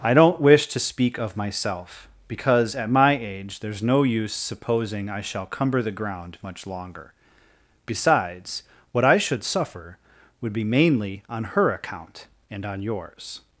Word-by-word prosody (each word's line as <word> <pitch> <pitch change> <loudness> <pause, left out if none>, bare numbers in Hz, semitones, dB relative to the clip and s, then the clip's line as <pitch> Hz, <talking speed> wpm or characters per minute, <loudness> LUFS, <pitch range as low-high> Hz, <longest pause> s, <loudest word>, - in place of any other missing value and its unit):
I 115 +2 +3
don't 165 +1 +7
wish 150 +1 +8
to 130 - -4
speak 125 0 -1
of 110 -3 -6
myself, 100 -3 -6 0.2
because 120 -5 +1
at 110 - -5
my 135 +3 +5
age 100 -3 -10
there's 105 -1 -9
no 130 +4 +4
use 110 -5 0
supposing 110 -3 -4
I 100 +1 -6
shall 95 -1 -6
cumber 130 +5 -1
the 110 - -4
ground 95 -5 -9
much 95 -2 -13
longer, 90 -2 -12 0.7
besides, 90 0 0 0.3
what - - +2
I - - +7
should - - -2
suffer - - -5 0.4
would 115 -3 -5
be 115 +1 -3
mainly 110 -5 +2
on 115 -1 -6
her - - +2
account, - - -11 0.2
and 100 -1 -10
on 100 -1 -7
yours. 100 -4 -9
110 Hz, 160 wpm, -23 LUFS, 100-125 Hz, 0.7 s, wish